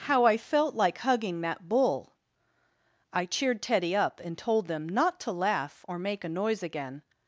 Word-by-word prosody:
How 260 Hz, -4 st, +5 dB
I 220 Hz, -2 st, +8 dB
felt 295 Hz, +5 st, +1 dB
like 190 Hz, -6 st, +2 dB
hugging 225 Hz, -9 st, 0 dB
that 165 Hz, +1 st, -4 dB
bull! 255 Hz, +3 st, +2 dB, 1.0 s
"I 180 Hz, 0 st, +1 dB
cheered 245 Hz, +4 st, 0 dB
Teddy 190 Hz, -6 st, +1 dB
up, 205 Hz, -, +1 dB
and 170 Hz, -1 st, -8 dB
told 220 Hz, +1 st, 0 dB
them 160 Hz, -1 st, -4 dB
not 330 Hz, -, +2 dB
to 230 Hz, -, -3 dB
laugh 180 Hz, -6 st, -1 dB
or 180 Hz, -1 st, -6 dB
make 200 Hz, +2 st, -4 dB
a 170 Hz, -, -5 dB
noise 200 Hz, +4 st, -1 dB
again. 145 Hz, -4 st, -7 dB
200 Hz, 180 wpm, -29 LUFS, 170-235 Hz, 1.0 s, I